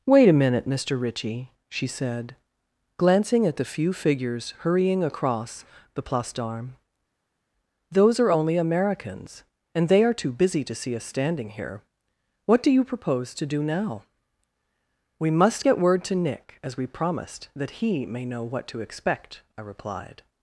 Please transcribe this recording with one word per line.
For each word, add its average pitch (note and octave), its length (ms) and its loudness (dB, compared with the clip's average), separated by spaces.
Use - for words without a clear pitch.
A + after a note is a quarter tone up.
"Wait C4+ 200 8
a F3 60 10
minute, C3+ 320 4
Mister C3+ 320 -2
Ritchie," A#2+ 540 -6
she - 180 -6
said, A#2+ 480 -6
glancing G3+ 480 4
at D#3 120 0
the C3+ 80 -2
few E3 280 -2
figures B2+ 580 -2
hurrying F#3 420 2
across B2 600 -2
the - 80 -6
Place B2 320 -4
d'Armes; A#2 380 -6
"those G#3 300 4
are A3+ 140 4
only D#3+ 240 2
Americans, E3 880 -4
and E3 120 2
they G3 140 6
are A#3 100 2
too D3 200 -4
busy D#3+ 320 0
to A2+ 100 -6
see A#2+ 220 -6
us A2 80 -8
standing C3+ 460 -4
here. G#2 320 -10
What A#3+ 180 4
do D4 80 4
you C4 100 4
propose C3+ 520 -4
to D#3 120 -6
do D3 160 -4
now?" D#3 400 -4
"We D#3+ 100 0
must F3 340 4
get C4+ 160 4
word F3+ 260 2
to F#3+ 100 -6
Nick E3+ 480 -4
as C3 160 -8
we B2+ 80 -4
promised, - 680 -6
that C#3 300 -8
he D#3 220 -2
may B2 180 -8
know A#2+ 180 -6
what A#2+ 260 -6
to A#2 120 -10
expect," - 640 -6
I - 20 -14
replied. G2 640 -12